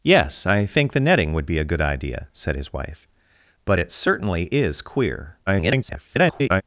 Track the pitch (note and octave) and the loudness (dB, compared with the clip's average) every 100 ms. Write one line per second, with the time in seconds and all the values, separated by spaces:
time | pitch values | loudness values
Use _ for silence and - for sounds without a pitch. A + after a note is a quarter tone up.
0 | D3+ F3+ C#2+ - - G2+ G2+ D#3 C#3+ - | 6 4 4 -2 2 2 2 0 0 2
1 | C#3 E3+ D#2 D#2+ D2 D#2+ D2+ D#2+ D2+ C#2+ | 4 4 2 -2 0 -2 0 0 0 -2
2 | C#2+ A#1+ - - - C#2 C#2+ C#2 - D#2+ | -6 -8 -10 -8 -6 -4 -6 -8 -10 -14
3 | _ _ _ _ _ _ - F#2 E2 - | _ _ _ _ _ _ 0 0 0 -2
4 | - G3+ G#2 E2+ F2 C#3+ G#2 C#2+ - - | 0 0 -2 -2 -2 0 0 -4 -6 -2
5 | G#2+ A1 C#2+ - - F#2+ E2 C3 - - | -2 -4 -12 -8 -2 0 2 0 -4 -12
6 | _ - F3+ - C#3 F#3 | _ 0 0 2 0 0